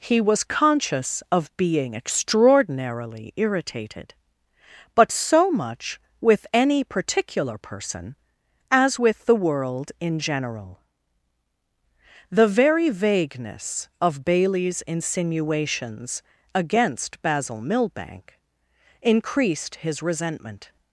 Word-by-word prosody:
He 235 -1 +2
was 215 -1 +3
conscious 290 - +1
of 170 -4 0
being 155 -9 0
extraordinarily 125 - +2
irritated, 170 - -5 0.8
but 230 -1 +7
so 340 +4 +4
much 120 - -5 0.2
with 220 -4 +4
any 275 +3 +4
particular 225 - -3
person - - -10 0.6
as 265 0 +5
with 230 -3 +1
the 235 - +7
world 140 - -2
in 165 -2 -3
general. 120 - -5 1.5
The 225 +5 +6
very 305 +10 +4
vagueness 170 - -3
of 160 -6 0
Bailey's 180 0 +1
insinuations 155 - -3 0.3
against 200 +6 0
Basil 140 -8 -2
Milbank 220 - -5 0.6
increased 225 - 0
his 160 -4 -6
resentment. 160 - -6
175 Hz, 90 wpm, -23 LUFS, 135-225 Hz, 1.5 s, but